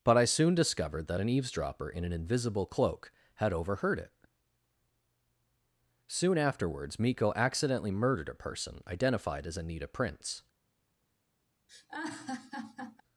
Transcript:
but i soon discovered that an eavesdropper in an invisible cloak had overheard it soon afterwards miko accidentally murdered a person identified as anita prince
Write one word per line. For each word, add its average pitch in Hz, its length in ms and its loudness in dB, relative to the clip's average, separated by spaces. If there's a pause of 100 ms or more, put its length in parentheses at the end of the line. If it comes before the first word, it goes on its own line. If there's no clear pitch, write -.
but 117 140 8
i 120 80 8
soon 160 300 4
discovered 80 520 0
that 90 140 0
an 104 100 0
eavesdropper 123 600 -2
in 87 160 -4
an 87 80 -2
invisible 101 540 0
cloak - 440 0 (240)
had 107 180 2
overheard 98 460 0
it - 140 -12 (1900)
soon 180 300 2
afterwards 82 640 0
miko 117 360 2
accidentally 123 560 0
murdered 101 380 0
a - 60 -10
person - 520 -10
identified 87 580 0
as 82 120 -6
anita 82 320 -6
prince - 540 -6 (2750)